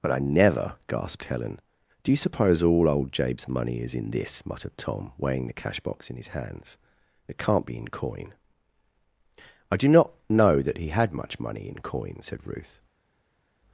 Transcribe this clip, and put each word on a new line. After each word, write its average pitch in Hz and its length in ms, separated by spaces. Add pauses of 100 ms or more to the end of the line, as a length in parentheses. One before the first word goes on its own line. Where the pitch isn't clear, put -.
"But, 76 100
I 65 80
never!" 71 560 (120)
gasped - 380
Helen. 58 340 (440)
"Do - 80
you 139 60
suppose 95 460
all 85 260
old 71 240
Jabe's 64 360
money 60 320
is 60 140
in 57 160
this?" - 360
muttered - 320
Tom, 50 400
weighing 65 280
the 58 60
cash - 280
box - 300
in 60 60
his 62 120
hands. 50 500 (500)
"It - 100
can't 104 280
be 60 100
in 55 120
coin." 50 460 (1400)
"I 98 60
do 131 120
not 156 240 (160)
know 101 340
that 67 160
he 82 100
had 98 240
much - 260
money 53 300
in - 120
coin," 50 420
said - 240
Ruth. - 340 (960)